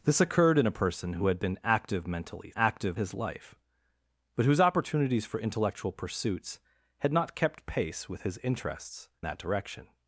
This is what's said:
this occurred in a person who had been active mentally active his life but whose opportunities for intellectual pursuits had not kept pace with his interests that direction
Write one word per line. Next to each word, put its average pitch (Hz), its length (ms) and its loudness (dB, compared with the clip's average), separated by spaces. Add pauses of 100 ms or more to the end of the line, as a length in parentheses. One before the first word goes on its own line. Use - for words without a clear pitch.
this - 160 4
occurred 165 380 6
in 131 80 6
a 104 60 4
person 90 420 -2
who 92 140 0
had 92 120 2
been 92 240 -2
active 104 440 0
mentally 85 480 -8
active 104 440 0
his 95 180 -4
life - 420 -8 (800)
but 117 100 2
whose 147 160 6
opportunities 147 640 2
for - 140 -6
intellectual 107 520 -2
pursuits - 680 -6 (400)
had 143 140 0
not 165 220 0
kept - 320 -2
pace - 420 -4
with 90 140 -8
his 90 160 -4
interests - 680 -6 (140)
that 76 140 -6
direction 95 500 -4 (200)